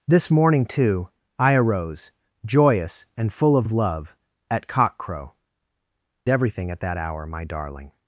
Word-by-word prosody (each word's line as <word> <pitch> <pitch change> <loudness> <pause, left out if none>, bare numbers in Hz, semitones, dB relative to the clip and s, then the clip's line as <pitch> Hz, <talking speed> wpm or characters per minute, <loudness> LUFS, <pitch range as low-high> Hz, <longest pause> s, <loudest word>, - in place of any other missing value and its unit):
This 170 +1 +4
morning, 155 -4 +5
too, 105 -9 0 0.3
I 135 +2 +5
arose 100 - 0 0.3
(joyous 125 - +2
and 110 -2 -3
full 145 +6 +3
of 115 -3 0
of 110 0 -5
love) 95 -9 -3 0.3
at - - -3
cockcrow. - - -2 1.0
Everything 115 -9 0
at 90 - -11
that 90 -1 -4
hour, 80 -2 -7
my 80 +1 -9
darling! 70 -3 -11
105 Hz, 140 wpm, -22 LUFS, 80-130 Hz, 1.0 s, morning